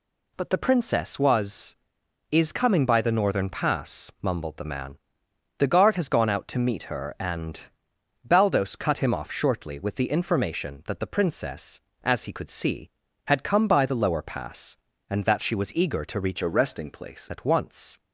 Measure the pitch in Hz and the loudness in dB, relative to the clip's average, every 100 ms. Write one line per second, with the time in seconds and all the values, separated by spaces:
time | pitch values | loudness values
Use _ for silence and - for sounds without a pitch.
0 | _ _ _ - 175 180 - 254 - 90 | _ _ _ -8 -2 0 4 4 4 0
1 | 82 - 139 117 101 - - - _ _ | 0 2 4 4 2 -6 -8 -12 _ _
2 | _ _ _ 160 160 - 247 185 127 117 | _ _ _ 2 2 2 2 4 4 4
3 | 113 113 101 98 95 - 165 87 73 - | 2 2 2 2 -2 -2 -2 -2 -4 -6
4 | - _ 98 90 78 73 76 69 67 69 | -8 _ -2 -2 -4 -6 -6 -6 -8 -12
5 | _ _ _ _ _ _ 135 175 208 190 | _ _ _ _ _ _ 2 6 4 2
6 | 151 127 110 101 - 123 123 101 - 69 | 0 2 2 0 -2 -2 0 -2 -6 -6
7 | 69 - 92 85 80 - - _ _ _ | -6 -6 -4 -4 -6 -8 -16 _ _ _
8 | _ _ 117 180 202 135 98 - - 143 | _ _ 2 4 6 2 0 -2 -2 0
9 | 127 87 76 - 143 113 76 71 98 - | 0 0 -4 -2 0 0 -6 -4 -4 -2
10 | 127 160 175 156 95 - 73 69 - 104 | 0 0 0 0 0 -2 -8 -8 -8 -6
11 | - - 190 - 69 - - - _ _ | -2 0 0 0 -6 -6 -8 -8 _ _
12 | - 123 - - 85 - 147 76 - _ | -2 -2 -2 -8 -6 -4 -2 -4 -10 _
13 | _ _ - 143 - 208 220 160 135 127 | _ _ -2 0 2 0 4 2 2 2
14 | 104 80 - - 62 - - - _ _ | 2 0 -4 -10 -10 -8 -10 -10 _ _
15 | _ 101 101 104 - 104 98 156 175 87 | _ -2 0 0 0 -2 -2 0 0 -2
16 | 76 104 95 92 87 98 139 - 76 - | -4 -2 -2 -2 0 2 0 -2 -10 -10
17 | - - - - 127 156 - - - - | -16 -14 -10 -6 0 0 -2 -8 -8 -10
18 | _ | _